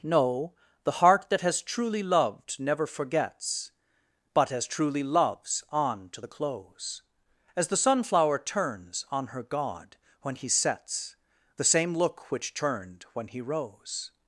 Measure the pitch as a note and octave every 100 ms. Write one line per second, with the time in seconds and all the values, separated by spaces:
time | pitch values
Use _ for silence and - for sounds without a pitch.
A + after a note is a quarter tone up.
0 | D3+ D#3+ B2+ B2 D#3+ _ _ _ - -
1 | F3 G3 - F#3+ F3 D#3+ - - A#3 G#3+
2 | F#3 F3 A#2+ - - - C3+ D3 D3+ -
3 | C3+ D#3 A2 _ - - - _ _ _
4 | _ _ _ - C3+ B2+ - - D3+ C#3+
5 | C#3 E3 C#3 - - - - D3+ C#3 G#2
6 | F#2 - A2 - D3 A#2+ F#2 _ - -
7 | _ _ _ _ _ - E3+ F#3+ C4 C4
8 | - F3+ D#3 C#3 - G#3 D#3+ G2+ F2 -
9 | - C#3 B2+ C3 A#2 C#3+ C3+ E2+ F#2 -
10 | _ _ C#3 C3 B2 - D3+ A2 - -
11 | - _ _ _ _ - C#3 E3 E3+ E3
12 | E3+ - - - - - D3 A#2 F#2 F2+
13 | - A#2+ G#2+ B2 A#2+ D#3 A#2+ G2 - -
14 | - _